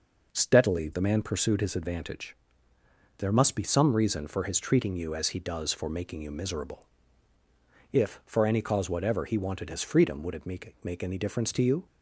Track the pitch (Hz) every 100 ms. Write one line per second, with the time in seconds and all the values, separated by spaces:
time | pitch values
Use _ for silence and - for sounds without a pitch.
0 | _ _ _ - - 123 107 85 78 85
1 | 98 110 - 95 - 104 101 92 85 87
2 | 82 - - - _ _ _ _ _ _
3 | _ - 98 110 139 - 98 139 151 110
4 | 107 80 73 98 92 92 - 131 104 90
5 | 82 78 78 90 90 85 78 - 78 82
6 | 87 80 76 73 95 82 67 - _ _
7 | _ _ _ _ _ _ _ _ _ 139
8 | 104 - _ 113 107 110 - 104 92 85
9 | 98 101 71 110 95 92 82 82 - 156
10 | 175 71 82 80 92 90 - - 90 90
11 | 92 92 - - 113 - 123 151 - _